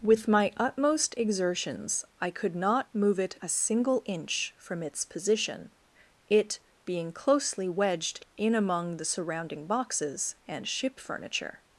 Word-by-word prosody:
With 220 0 +5
my 210 -2 +6
utmost 290 +5 +3
exertions 190 -6 0 0.2
I 180 -1 -1
could 185 0 -3
not 210 +10 +1
move 205 -2 +3
it 190 -1 -2
a 180 - -9
single 245 +9 +3
inch 185 -7 -2
from 180 -3 -8
its 150 -2 -3
position, 215 +6 -1 0.5
it 210 0 +3 0.3
being 170 -2 -4
closely 275 - +2
wedged 180 -3 0
in 220 +2 +3
among 175 -5 0
the 160 - -8
surrounding 165 -3 -3
boxes 250 +4 -1
and - - -8
ship 265 0 -2
furniture. - - -5
205 Hz, 140 wpm, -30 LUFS, 175-225 Hz, 0.5 s, my